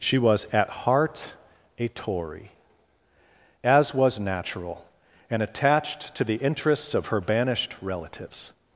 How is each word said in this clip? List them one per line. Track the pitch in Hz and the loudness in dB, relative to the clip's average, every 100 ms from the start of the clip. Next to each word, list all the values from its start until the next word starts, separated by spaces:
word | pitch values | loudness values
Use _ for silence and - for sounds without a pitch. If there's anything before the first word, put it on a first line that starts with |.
She | - 135 | 2 4
was | 117 107 - | 4 4 2
at | 107 98 | 0 0
heart | - - 131 156 - - - _ _ _ - | -2 2 2 2 -4 -14 -16 _ _ _ -6
a | 117 | -6
Tory, | - - 92 80 82 98 _ _ _ _ _ _ _ _ _ _ _ | -6 -6 -4 -6 -12 -16 _ _ _ _ _ _ _ _ _ _ _
as | 123 143 147 | 4 6 6
was | 127 131 107 | 4 2 2
natural, | 98 92 - 95 87 85 - _ _ _ _ | -4 -4 -6 -8 -8 -10 -16 _ _ _ _
and | 113 | -2
attached | 107 - 139 151 - - - | -2 0 2 2 0 -10 -12
to | - | -4
the | 113 | -2
interests | 110 139 156 151 151 - | 0 0 0 0 0 0
of | 104 - | -2 0
her | 107 | -2
banished | 87 110 127 117 - - | 0 0 2 -2 -4 -8
relatives. | 95 92 80 - 92 - - _ _ | -6 -6 -8 -14 -14 -14 -16 _ _